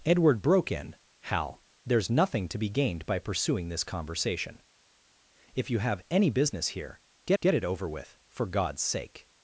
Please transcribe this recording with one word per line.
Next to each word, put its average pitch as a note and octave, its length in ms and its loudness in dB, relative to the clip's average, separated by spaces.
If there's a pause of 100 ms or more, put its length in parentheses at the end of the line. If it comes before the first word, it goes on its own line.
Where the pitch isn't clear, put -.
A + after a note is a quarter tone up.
Edward D#3+ 380 6
broke F3 300 4
in: D2 240 -6 (260)
"Hal, D#2 400 -4 (240)
there's A#2+ 240 2
nothing A#2 400 2
to - 80 -6
be G#2+ 120 -2
gained G2+ 360 -2
by F#2+ 140 -2
pursuing F#2+ 500 -2
this E2+ 140 -4
conversation. E2 800 -6 (920)
If - 160 -4
you A#2+ 80 0
have G2+ 320 -2
any F3+ 220 4
business A#2 380 0
here, D2 320 -10 (260)
get G3 140 2
get F3+ 120 4
it G#2+ 120 0
over F2+ 240 -2
with, D2+ 280 -10 (120)
for - 160 -4
God's F2+ 360 -2
sake!" - 480 -6 (160)